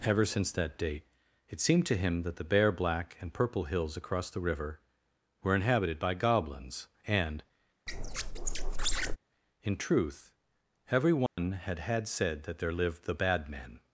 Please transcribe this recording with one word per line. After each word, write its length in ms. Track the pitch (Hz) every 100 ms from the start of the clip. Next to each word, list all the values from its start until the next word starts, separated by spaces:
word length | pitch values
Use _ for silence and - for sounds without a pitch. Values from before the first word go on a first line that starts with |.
Ever 220 | 113 104
since 260 | 104 98 95
that 260 | - 80 -
date 260 | 82 76 _ _ _ _ _
it 140 | -
seemed 240 | - 170
to 120 | - 101
him 260 | 92 85
that 140 | 85 -
the 60 |
bare 280 | 78 101 107
black 460 | 90 87 82 85 -
and 120 | 90
purple 320 | - 123 101
hills 300 | 80 90 80
across 360 | 78 - 90 -
the 80 | 98
river 400 | 87 76 76 80 _ _ _ _ _ _
were 100 | 95
inhabited 460 | 98 104 120 90 78
by 160 | 92
Goblins, 720 | 90 117 117 78 71 65 - - _
and, 380 | - 101 80 76 - _ _ _ - - - - - - - - - - - - - - _ _ _ _
in 140 | 107 98
truth, 560 | - 156 78 - - _ _ _ _ _ -
every 220 | 127 151
one 400 | 156 127 - 87
had 280 | 95 98 85
had 280 | 95 113 107
said 360 | - 92 76
that 160 | 73 80
there 120 | 85
lived 320 | 85 87 82
the 100 | -
Bad 360 | 85 95 87 71
Men. 300 | 69 62 60 _